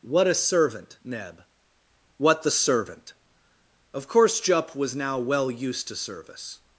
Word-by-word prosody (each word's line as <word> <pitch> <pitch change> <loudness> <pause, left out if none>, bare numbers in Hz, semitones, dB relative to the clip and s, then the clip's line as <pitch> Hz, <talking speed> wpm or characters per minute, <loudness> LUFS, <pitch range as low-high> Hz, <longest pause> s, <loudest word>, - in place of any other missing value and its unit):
What 175 +10 +2
a 180 - +3
servant, 165 -2 0
Neb, - - -12 0.7
what 160 +2 +3
the 150 -2 0
servant!" - - 0 0.8
Of 135 0 -9
course 225 +2 +4
Jup 160 -5 0
was 140 -2 -4
now 135 -2 -4
well 135 +1 -1
used 125 +1 -6
to - - -11
service. - - -10
140 Hz, 140 wpm, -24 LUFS, 135-165 Hz, 0.8 s, course